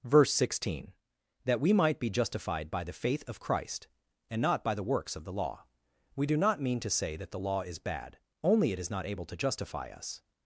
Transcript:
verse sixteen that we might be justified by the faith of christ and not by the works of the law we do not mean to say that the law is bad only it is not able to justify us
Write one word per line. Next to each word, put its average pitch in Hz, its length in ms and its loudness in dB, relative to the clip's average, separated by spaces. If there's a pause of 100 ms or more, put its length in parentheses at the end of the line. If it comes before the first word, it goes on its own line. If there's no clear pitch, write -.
verse 135 280 8
sixteen - 640 -2 (520)
that 123 160 2
we 175 120 6
might 165 260 4
be 117 100 0
justified 90 640 -2
by 90 120 -4
the 82 100 -8
faith 131 360 -2
of 117 100 -10
christ - 480 -4 (440)
and 113 100 -2
not 147 220 0
by 110 100 0
the 104 80 -2
works 107 340 -2
of 78 100 -10
the 95 80 -8
law 80 320 -4 (500)
we 139 100 0
do 151 120 2
not 185 240 2
mean 123 180 0
to 104 100 -4
say 82 260 -2
that 87 140 -10
the - 100 -8
law 98 220 -2
is 90 160 -8
bad 71 400 -6 (260)
only 185 280 4
it 87 80 -2
is 85 100 -6
not 95 160 -4
able 92 200 -6
to 87 120 -12
justify 82 520 -4
us - 340 -12 (220)